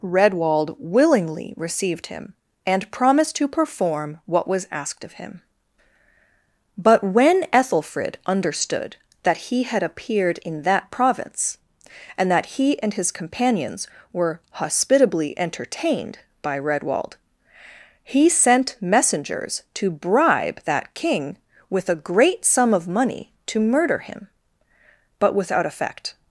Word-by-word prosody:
Redwald 175 -5 +2
willingly 195 - +2
received 170 +1 -4
him, 215 -3 -13 0.3
and 190 +2 -1
promised 285 +5 +3
to 290 - 0
perform 170 - -3
what 175 0 0
was 190 0 -2
asked - - -7
of - - -16
him. - - -15 1.4
But 220 +2 +6
when 275 - +4
Ethelfrid 250 -11 +1
understood 185 - -2 0.3
that - - +2
he 250 0 -2
had 215 -6 -2
appeared 180 +1 -2
in 155 -3 -9
that 195 +2 +1
province, 250 +2 -1 0.6
and 185 0 +1
that 170 - +3
he 275 +1 0
and 215 -1 -2
his 185 -4 0
companions 205 +3 -3 0.3
were 170 -2 -2
hospitably 175 - +2
entertained 225 - -4 0.2
by 145 -2 -4
Redwald, 145 +1 -3 0.9
he 290 +5 +4
sent 260 -6 +5
messengers 255 - +1
to 195 -3 -2
bribe 180 - +2
that - - -2
king 280 - -3 0.3
with 190 -1 -3
a 175 - +2
great 220 - +2
sum 245 -4 +5
of 180 -2 0
money 230 +7 -2
to 220 - -3
murder 265 +10 +2
him, 210 -2 -15 0.9
but 205 -1 +3
without 195 -3 0
effect. - - -7
200 Hz, 125 wpm, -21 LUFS, 175-255 Hz, 1.4 s, But